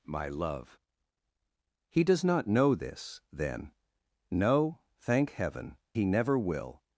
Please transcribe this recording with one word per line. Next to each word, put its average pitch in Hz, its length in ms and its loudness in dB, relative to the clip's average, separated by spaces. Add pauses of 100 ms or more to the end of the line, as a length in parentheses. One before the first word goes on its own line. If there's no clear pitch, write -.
My 76 220 -6
love." 71 520 -6 (1120)
"He 165 140 2
does 180 200 4
not 175 240 2
know 127 280 4
this, - 460 -12 (100)
then?" 71 400 -6 (600)
"No, 135 480 2 (200)
thank 135 320 0
heaven! 69 460 -6 (140)
He 107 120 0
never 117 340 2
will." 78 440 -4 (140)